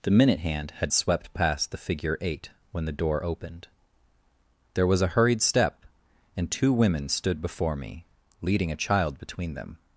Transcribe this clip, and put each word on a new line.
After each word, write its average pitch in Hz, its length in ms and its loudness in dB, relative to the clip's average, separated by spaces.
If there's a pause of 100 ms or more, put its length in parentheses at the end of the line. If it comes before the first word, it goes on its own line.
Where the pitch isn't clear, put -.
The - 80 0
minute 113 280 6
hand 78 400 -4
had - 160 -2
swept - 420 -2
past 78 360 -2
the - 140 -12
figure 78 360 -2
eight 85 300 -6 (220)
when 82 140 -4
the 76 140 -6
door 78 220 0
opened, 85 460 -8 (1040)
there 92 140 4
was 92 140 4
a 92 120 0
hurried 117 260 4
step, - 460 0 (500)
and 90 140 -2
two 135 240 2
women 87 340 2
stood 85 320 -2
before 80 360 -2
me, 67 280 -10 (380)
leading 90 300 0
a - 120 -6
child 85 360 0
between 85 340 -8
them. 65 240 -12 (180)